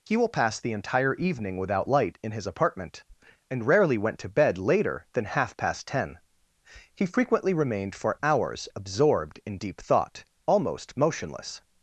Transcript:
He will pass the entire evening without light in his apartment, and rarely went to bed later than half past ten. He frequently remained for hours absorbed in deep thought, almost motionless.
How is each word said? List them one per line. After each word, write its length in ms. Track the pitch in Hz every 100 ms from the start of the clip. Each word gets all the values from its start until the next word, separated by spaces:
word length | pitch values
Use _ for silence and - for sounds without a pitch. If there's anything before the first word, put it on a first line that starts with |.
He 120 | - 220
will 120 | 226
pass 300 | - 117 -
the 140 | 120
entire 420 | 107 - 131 135
evening 420 | 135 175 135 98 92
without 320 | 92 98 -
light 320 | 139 98 -
in 80 | 110
his 160 | 107 95
apartment, 560 | - 165 - 85 - _ - - _ _
and 160 | 127 110
rarely 320 | 190 180 113
went 200 | 107 -
to 80 | 101
bed 300 | 147 143 92
later 480 | 98 190 180 65 _
than 100 | 127
half 320 | 104 147 120 -
past 320 | 92 - -
ten. 300 | 135 85 65 _ _ _ _ _ - -
He 120 | _ 185
frequently 480 | - 254 220 190
remained 400 | 170 139 104 98 -
for 220 | 113 -
hours 460 | 147 143 78 57 - -
absorbed 640 | 98 95 147 101 78 - -
in 120 | 95
deep 240 | 101 -
thought, 440 | - 123 - - - _ -
almost 520 | 196 120 67 - -
motionless. 640 | 156 - 85 65 - - _ _